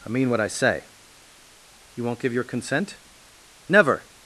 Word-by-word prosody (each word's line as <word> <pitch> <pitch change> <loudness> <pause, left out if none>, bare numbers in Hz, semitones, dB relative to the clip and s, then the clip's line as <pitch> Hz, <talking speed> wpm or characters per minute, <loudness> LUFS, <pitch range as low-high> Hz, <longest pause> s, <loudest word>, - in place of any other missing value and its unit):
"I - - -13
mean 130 +3 0
what 120 -2 +1
I 105 - +1
say." 90 - 0 1.1
"You 120 - -7
won't 120 0 -4
give 130 -3 -2
your 125 0 -1
consent?" 120 -2 -4 0.7
"Never!" - - +5
120 Hz, 155 wpm, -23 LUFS, 115-125 Hz, 1.1 s, Never